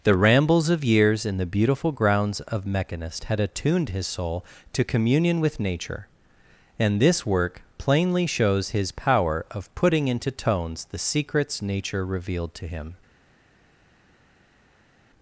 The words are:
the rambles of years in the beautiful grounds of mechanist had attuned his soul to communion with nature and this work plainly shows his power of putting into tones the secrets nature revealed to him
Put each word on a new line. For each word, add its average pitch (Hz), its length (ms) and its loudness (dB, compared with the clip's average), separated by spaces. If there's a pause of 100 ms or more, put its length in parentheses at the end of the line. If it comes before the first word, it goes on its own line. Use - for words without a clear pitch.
the 104 120 6
rambles 147 540 4
of 165 140 0
years 107 440 4
in 98 100 -2
the 92 80 0
beautiful 110 460 0
grounds 104 500 2
of 101 240 -6
mechanist 87 600 -6
had 107 140 -2
attuned 143 500 -2
his 92 180 -4
soul 87 360 -4 (300)
to 127 100 0
communion 151 580 2
with 156 180 -2
nature 90 480 -6 (720)
and 104 200 2
this 165 240 4
work 90 380 0 (160)
plainly 180 480 0
shows 98 440 0
his 101 220 -4
power 87 600 0
of - 240 -10
putting 160 320 0
into 123 240 -2
tones 87 580 -2
the - 80 -12
secrets - 640 -2
nature 98 420 -4
revealed 90 520 -4
to 92 120 -12
him 82 300 -10 (2250)